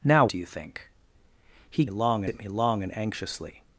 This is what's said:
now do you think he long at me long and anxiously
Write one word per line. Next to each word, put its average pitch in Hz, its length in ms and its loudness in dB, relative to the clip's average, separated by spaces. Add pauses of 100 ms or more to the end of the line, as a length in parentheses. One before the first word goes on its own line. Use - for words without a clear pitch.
now 143 240 6
do 95 100 -2
you 87 80 -6
think - 440 -12 (800)
he 156 200 2
long 107 380 2
at - 100 -6
me 104 100 -12
long 107 360 2
and 92 120 -8
anxiously - 680 -6 (140)